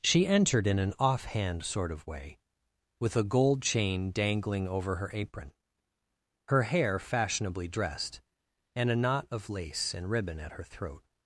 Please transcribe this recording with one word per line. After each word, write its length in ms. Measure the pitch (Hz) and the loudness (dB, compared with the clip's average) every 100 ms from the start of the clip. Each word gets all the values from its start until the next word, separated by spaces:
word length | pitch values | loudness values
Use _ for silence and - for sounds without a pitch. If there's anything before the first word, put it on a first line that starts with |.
She 240 | - 165 185 | 4 4 6
entered 400 | 202 196 123 101 | 4 6 4 4
in 120 | 98 | 2
an 140 | 95 - | 2 2
off 260 | 135 131 | 2 2
hand 380 | - 110 95 85 | -2 -4 -2 -4
sort 280 | - 104 87 | -4 -4 -4
of 140 | 78 - | -6 -8
way, 320 | 76 71 - _ _ _ _ _ _ | -10 -12 -16 _ _ _ _ _ _
with 160 | 113 | 0
a 80 | 120 | 2
gold 380 | 101 127 135 139 | 2 4 4 4
chain 500 | - 117 101 92 95 | 2 2 2 0 0
dangling 560 | 101 104 104 104 101 92 | 0 2 0 0 -2 0
over 300 | 95 92 90 | -2 -2 -4
her 120 | 98 | -4
apron, 400 | 107 104 - 71 _ _ _ _ _ _ _ _ _ - | -6 -6 -8 -14 _ _ _ _ _ _ _ _ _ 2
her 160 | 135 | 2
hair 360 | 110 170 120 95 | 4 2 2 0
fashionably 680 | - 123 107 - 104 90 87 | -2 -2 0 -2 -4 -4 -4
dressed, 540 | 110 90 - - - _ _ _ _ _ | -4 -4 -4 -8 -8 _ _ _ _ _
and 140 | 123 120 | -2 0
a 60 | |
knot 320 | 117 123 139 - | 2 2 0 -2
of 180 | 113 101 | -8 -6
lace 440 | 101 80 - - | -8 -6 -4 -4
and 160 | 92 90 | -4 -2
ribbon 300 | 117 92 78 | -2 -2 -6
at 140 | 76 | -10
her 100 | - | -10
throat. 400 | 87 - 90 71 _ _ | -14 -8 -8 -8 _ _